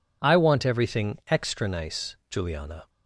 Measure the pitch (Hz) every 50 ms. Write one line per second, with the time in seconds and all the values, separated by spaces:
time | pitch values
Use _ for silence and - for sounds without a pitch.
0 | _ _ _ _ - 139 165 180 160 160 147 127 - 127 120 120 117 - - 117
1 | 104 104 104 - _ - 160 - - - - - 117 98 92 85 80 80 - -
2 | - - - _ _ _ - 101 90 87 80 73 71 73 78 82 - _ _ _
3 | _